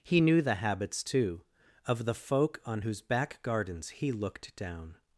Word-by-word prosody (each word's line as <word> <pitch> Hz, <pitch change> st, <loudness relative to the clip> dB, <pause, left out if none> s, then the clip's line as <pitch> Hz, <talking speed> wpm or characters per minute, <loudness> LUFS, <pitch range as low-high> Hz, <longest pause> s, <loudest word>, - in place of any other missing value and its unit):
He 175 Hz, -2 st, +6 dB
knew 160 Hz, +1 st, +8 dB
the 145 Hz, -, +2 dB
habits, 100 Hz, -2 st, -1 dB
too, 105 Hz, -, +1 dB, 0.4 s
of 120 Hz, -2 st, 0 dB
the 115 Hz, -, +1 dB
folk 140 Hz, +6 st, +1 dB
on 110 Hz, -3 st, -4 dB
whose 105 Hz, -2 st, -4 dB
back 120 Hz, +6 st, -1 dB
gardens 95 Hz, -9 st, -2 dB
he 145 Hz, -3 st, -2 dB
looked 105 Hz, -4 st, -6 dB
down. 80 Hz, -1 st, -9 dB
115 Hz, 175 wpm, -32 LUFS, 100-135 Hz, 0.4 s, knew